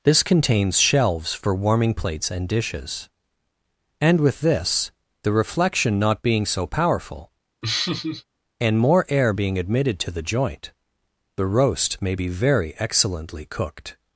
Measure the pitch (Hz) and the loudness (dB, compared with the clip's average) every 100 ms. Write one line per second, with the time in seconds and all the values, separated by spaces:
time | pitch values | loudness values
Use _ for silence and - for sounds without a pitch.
0 | - 156 - 180 143 107 98 - - 139 | 4 2 4 2 4 2 2 2 2 4
1 | 113 82 80 - 104 95 104 113 113 107 | 2 0 -6 -4 -2 0 2 2 2 0
2 | 95 78 - 90 90 107 - 76 67 - | -4 -4 -6 -4 -2 -2 -2 -8 -10 -12
3 | - _ _ _ _ _ _ _ _ _ | -14 _ _ _ _ _ _ _ _ _
4 | 156 175 147 - 160 123 90 - - _ | 4 6 4 2 0 0 0 -4 -4 _
5 | _ _ 104 107 107 - 185 - 123 101 | _ _ 0 0 0 0 0 0 0 2
6 | 107 107 120 110 104 - 87 147 170 110 | 2 2 0 0 0 -4 -4 0 0 0
7 | - 73 - _ _ _ 113 - - - | -4 -16 -16 _ _ _ -4 -4 -4 -4
8 | 160 156 _ _ _ _ 117 110 123 180 | -6 -10 _ _ _ _ 0 2 4 2
9 | - 143 120 104 98 95 87 120 139 101 | 2 0 2 0 0 -2 0 0 0 -2
10 | - 85 80 113 123 - - _ _ _ | -6 -6 -4 -2 -4 -6 -18 _ _ _
11 | _ _ _ - 95 107 135 90 - - | _ _ _ -4 0 2 2 2 -4 -2
12 | 95 95 90 90 127 127 80 - 110 - | -4 -2 -4 0 2 2 0 -6 -2 0
13 | 104 87 80 90 82 - 87 - - - | 0 -4 -8 -12 -10 -6 -6 -8 -18 -20
14 | _ | _